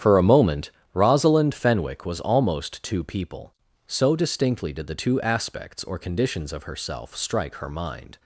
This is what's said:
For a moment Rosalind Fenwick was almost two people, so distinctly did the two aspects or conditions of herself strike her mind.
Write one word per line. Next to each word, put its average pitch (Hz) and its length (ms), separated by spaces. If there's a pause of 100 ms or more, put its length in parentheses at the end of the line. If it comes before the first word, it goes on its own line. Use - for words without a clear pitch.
For 101 160
a 90 60
moment 95 480 (240)
Rosalind 147 580
Fenwick 92 540
was 85 140
almost 104 600
two 90 220
people, - 500 (320)
so 139 300
distinctly 127 580
did 73 140
the 78 80
two 127 260
aspects - 640
or 90 160
conditions 87 520
of 76 120
herself 65 520
strike 90 420
her - 120
mind. 73 560